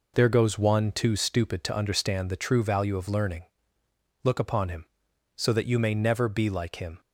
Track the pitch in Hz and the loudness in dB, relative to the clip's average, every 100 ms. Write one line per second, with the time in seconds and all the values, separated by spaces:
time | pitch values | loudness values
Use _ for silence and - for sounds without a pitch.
0 | _ - 120 120 113 98 104 107 107 - | _ 4 6 6 4 2 2 4 2 0
1 | 117 107 - 123 110 92 - 107 104 95 | 0 0 0 0 0 -4 -4 -4 -2 -2
2 | - 95 95 95 - 123 107 101 101 95 | -2 -2 -4 -6 0 0 2 0 0 -2
3 | 90 104 101 85 - _ _ _ _ _ | -2 -2 -2 -4 -14 _ _ _ _ _
4 | _ _ 127 - 117 110 92 85 - _ | _ _ -2 -2 -2 -2 -2 -6 -14 _
5 | _ _ _ - - 110 123 120 110 107 | _ _ _ -6 -2 0 0 0 0 0
6 | 113 117 120 104 107 92 85 - 87 85 | 0 0 0 0 -2 -2 -8 -10 -12 -12
7 | _ | _